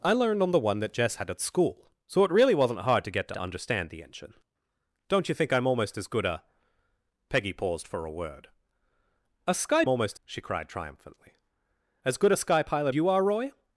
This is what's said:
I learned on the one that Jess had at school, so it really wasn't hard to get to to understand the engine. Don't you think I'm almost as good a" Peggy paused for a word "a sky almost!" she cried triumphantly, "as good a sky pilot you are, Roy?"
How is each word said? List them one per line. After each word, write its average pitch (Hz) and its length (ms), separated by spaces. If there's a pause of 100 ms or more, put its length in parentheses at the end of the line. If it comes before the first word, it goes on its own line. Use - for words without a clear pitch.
I 185 100
learned 226 280
on 180 100
the 175 80
one 104 200
that 104 140
Jess 120 240
had 92 120
at 92 100
school, - 480 (200)
so 190 160
it 185 80
really 226 240
wasn't 120 260
hard 117 240
to 101 60
get 95 160
to - 100
to 98 100
understand 87 480
the 80 140
engine. - 320 (760)
Don't 190 180
you 156 80
think 156 160
I'm 127 160
almost 120 300
as 101 100
good 107 180
a" 85 180 (840)
Peggy 98 240
paused 87 340
for 82 180
a 78 60
word 78 380 (960)
"a 185 80
sky 320 340
almost!" 120 360
she - 160
cried 80 280
triumphantly, - 680 (680)
"as 131 140
good 196 160
a 190 100
sky 160 200
pilot 147 320
you 165 160
are, 190 120
Roy?" 214 300 (240)